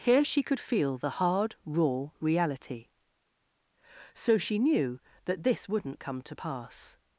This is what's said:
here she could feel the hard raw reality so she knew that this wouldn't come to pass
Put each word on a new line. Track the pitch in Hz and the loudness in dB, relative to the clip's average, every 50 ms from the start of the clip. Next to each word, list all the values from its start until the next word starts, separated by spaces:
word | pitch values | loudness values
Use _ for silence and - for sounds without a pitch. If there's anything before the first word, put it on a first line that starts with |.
| - | 4
here | 240 240 277 294 | 6 4 4 4
she | - - 285 | 4 0 0
could | 269 - 277 - | 0 0 -4 -4
feel | - - 240 202 147 139 131 | -2 0 2 2 2 2 0
the | 123 - 139 - - | -2 -4 -4 0 2
hard | 185 175 180 196 214 220 - _ _ | 2 2 2 2 0 -2 -4 _ _
raw | 160 147 165 165 139 127 127 139 147 _ _ | -2 2 2 2 4 2 0 -4 -6 _ _
reality | 156 156 160 170 175 156 139 - - - 131 117 - _ _ _ _ _ _ _ _ _ _ _ _ _ _ _ _ _ _ _ _ - - - - - _ | 0 0 2 2 2 0 -2 -6 -8 -10 -10 -10 -10 _ _ _ _ _ _ _ _ _ _ _ _ _ _ _ _ _ _ _ _ -20 -20 -20 -20 -18 _
so | - - - 220 196 | -4 2 4 4 4
she | - - 214 | 4 0 0
knew | 208 240 311 320 196 139 123 123 131 _ _ - - _ | 2 4 4 4 4 2 0 -2 -8 _ _ -20 -10 _
that | - 185 165 165 | -6 -6 0 0
this | 262 208 - - - | 0 0 0 -2 -4
wouldn't | 202 208 - 139 135 _ | -4 -4 -4 -6 -10 _
come | - 143 131 131 123 | -8 -8 -8 -8 -8
to | - 127 | -10 -14
pass | - - 165 139 123 117 113 - - - - - _ _ _ _ | -8 -8 -8 -8 -8 -10 -14 -16 -18 -18 -18 -20 _ _ _ _